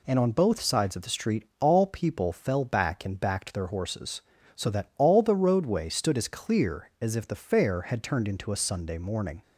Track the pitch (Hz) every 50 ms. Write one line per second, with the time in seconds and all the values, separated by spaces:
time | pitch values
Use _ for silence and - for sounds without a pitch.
0 | _ - 131 127 123 120 110 - 175 220 233 - - - - 113 101 95 - 90
1 | 90 - - - - 117 107 110 - _ _ _ 135 147 170 185 196 196 - -
2 | 175 165 - - 92 87 85 - - - 131 139 135 120 - 104 92 82 - _
3 | - 98 95 92 - 101 95 95 - - - 104 95 92 107 95 87 - - -
4 | 62 - - - _ _ _ _ _ - _ - - 120 101 104 - _ _ -
5 | 139 160 185 226 220 226 208 190 185 180 185 190 160 120 101 82 78 80 - -
6 | - 160 147 120 - - - - - - 226 214 135 87 80 - - - _ _
7 | 117 113 110 117 107 - 104 - - - 226 226 170 107 90 87 - - 123 113
8 | - - 147 127 107 104 98 - - - 101 - - - 104 90 85 80 82 82
9 | 87 98 110 110 101 82 71 90 _ _ _